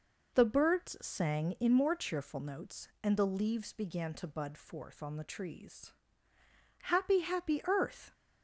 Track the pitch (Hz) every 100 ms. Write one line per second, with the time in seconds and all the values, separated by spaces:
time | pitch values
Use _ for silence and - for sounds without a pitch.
0 | _ _ _ - 226 269 311 359 - -
1 | - - 160 151 160 - 233 247 285 330
2 | - 151 - 135 147 139 - - - _
3 | 208 208 196 190 214 226 214 - 202 170
4 | 165 160 151 156 147 147 - 156 - -
5 | 147 151 151 - 185 - - - - _
6 | _ _ _ _ _ _ _ _ - 359
7 | 392 381 330 359 330 302 - 392 - -
8 | - _ _ _